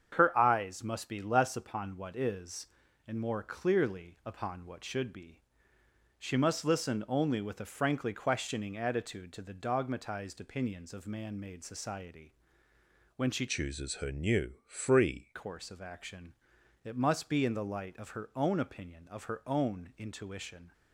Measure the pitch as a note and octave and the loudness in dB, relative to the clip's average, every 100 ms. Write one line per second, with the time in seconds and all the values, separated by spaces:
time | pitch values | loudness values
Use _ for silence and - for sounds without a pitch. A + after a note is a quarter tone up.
0 | _ - E3+ A#2 A#2+ A2+ G2 F#2 A2 A2 | _ 6 6 8 6 6 2 -6 -4 -4
1 | - G#2+ G2 B2 B2 A#2+ - G#2+ G2 F#2 | -4 -6 4 4 6 0 -6 -4 -4 -6
2 | F#2 G#2 C3 G2 F2 - - _ _ _ | -8 -2 -2 -2 -10 -12 -14 _ _ _
3 | - A2+ A2+ A2 - - F3+ G3 C3 F#2+ | -8 -4 -2 -2 -4 -2 4 4 4 0
4 | E2+ - A2+ - G2+ F2+ F2 F2 - C3 | -12 -12 -12 -6 -6 -6 -10 -12 -4 -2
5 | B2 F#2+ E2+ E2 _ _ _ _ _ _ | -2 -6 -16 -20 _ _ _ _ _ _
6 | _ _ - C3 D3+ D#3 D3+ D#3+ C#3+ A2 | _ _ 0 4 4 4 2 2 2 -2
7 | G#2 C3 D#3 A#2 G#2 G2 G2+ - C#3+ C#3+ | 2 2 4 2 0 -6 -10 0 2 2
8 | A#2+ G2+ - B2 - A2+ G2+ G#2 A#2 A#2+ | -2 0 0 0 0 -4 -4 -2 0 0
9 | - G2 F2+ - G2 F#2+ A#2+ C3 B2+ A#2+ | -2 -12 -12 -12 -12 -6 0 0 0 -4
10 | - G#2 G2 - F#2+ C3+ B2 F2+ E2+ G2+ | -4 -6 -6 -10 -8 -2 -2 -2 -10 -10
11 | F#2 A2 A2 G2+ G2 F2 - G2 - G2 | -6 -6 -6 -6 -8 -10 -12 -8 -6 -6
12 | F2 D#2+ D#2+ _ _ _ _ _ _ _ | -10 -16 -20 _ _ _ _ _ _ _
13 | _ - C3 - C3 - C#2+ C#2 C#2 - | _ 0 0 2 -2 0 0 -2 -6 -4
14 | C#2 C#2 F2+ A2+ B1 - _ - - C3 | -4 0 4 4 2 -10 _ -8 6 8
15 | F#2 B1 - - G#2 E2 - F2+ F#2 F2 | 8 2 -12 -12 -10 -10 -12 -12 -12 -12
16 | - F#2 E2+ - _ _ _ _ - B2 | -14 -14 -16 -20 _ _ _ _ -8 2
17 | C3+ D#3 - D3 B2+ A2 G2+ G2+ F#2+ F2 | 4 2 2 4 4 2 -2 -4 -6 -10
18 | G#2 A#2 G#2+ C3 D3 G3 B2+ - F2+ E2 | -10 -8 -8 0 2 2 0 -6 -12 -12
19 | E2+ G#2 - A2 - C#3+ B2+ F#2+ F2 - | -12 -10 -8 -8 0 2 2 0 -10 -10
20 | G#2+ - G2 G2 - F2+ F2 _ _ | -10 -8 -10 -8 -10 -14 -20 _ _